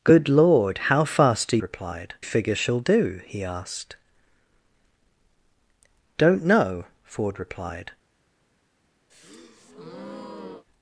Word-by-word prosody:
"Good 160 -1 +6
Lord, 140 - +4
how 155 +2 +2
fast 140 -7 +2
do 120 - +1
replied - - -12
figure - - -2
she'll 120 0 -2
do?" 185 - 0
he 100 -2 -10
asked. 90 0 -10 2.2
"Don't 165 +3 +4
know," 95 - +2 0.2
Ford 100 -2 -7
replied. - - -12
130 Hz, 85 wpm, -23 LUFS, 100-160 Hz, 2.2 s, Good